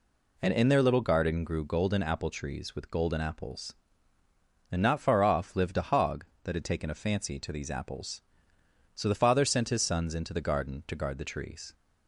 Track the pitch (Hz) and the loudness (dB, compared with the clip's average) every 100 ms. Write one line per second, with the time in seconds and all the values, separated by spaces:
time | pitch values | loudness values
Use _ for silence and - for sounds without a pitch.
0 | _ _ _ _ 92 101 123 139 127 123 | _ _ _ _ 0 2 4 4 4 2
1 | 113 80 80 82 80 80 73 85 95 101 | 4 4 4 0 -2 -4 0 0 2 0
2 | 80 80 78 - 71 69 73 - - 85 | 0 -2 -4 -6 -8 -8 -8 -10 -6 -2
3 | 82 78 78 - - - - - _ _ | 0 0 -4 -6 -12 -10 -14 -18 _ _
4 | _ _ _ _ _ _ _ 90 110 147 | _ _ _ _ _ _ _ 2 2 2
5 | - 107 101 82 - 98 90 92 - 143 | 4 6 6 4 0 0 0 0 0 2
6 | 76 76 - _ - 85 - 85 78 78 | 2 -2 -12 _ -6 -6 -4 -4 -4 -4
7 | 107 101 - 69 - 76 71 65 - 67 | -2 -2 -4 -8 -6 -8 -6 -8 -6 -10
8 | - - _ _ _ _ _ _ _ - | -10 -14 _ _ _ _ _ _ _ -4
9 | 104 101 120 127 139 127 117 117 - 85 | -2 4 4 6 4 2 0 0 0 0
10 | 82 82 82 85 73 71 67 67 - 76 | 0 -4 -4 -4 0 -2 -2 -8 -8 -6
11 | 71 69 73 - 69 - - _ _ _ | -4 -4 -8 -8 -10 -12 -18 _ _ _